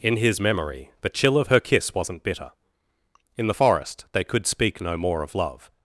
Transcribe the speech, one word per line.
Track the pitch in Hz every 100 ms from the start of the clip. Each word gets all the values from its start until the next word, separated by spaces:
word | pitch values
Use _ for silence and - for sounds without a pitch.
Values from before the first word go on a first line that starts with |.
In | 110 113
his | 117 101
memory | 104 98 76 65 67 _
the | -
chill | - 135 143
of | 135
her | 127
kiss | - 123 -
wasn't | 95 95 85
bitter. | - 87 65 _ _ _ _ _ _ _ _ -
In | 110
the |
forest | 101 135 85 - - -
they | -
could | - 117 -
speak | - 110 -
no | 85 85
more | 90 82
of | 76
love. | 95 82 62 - _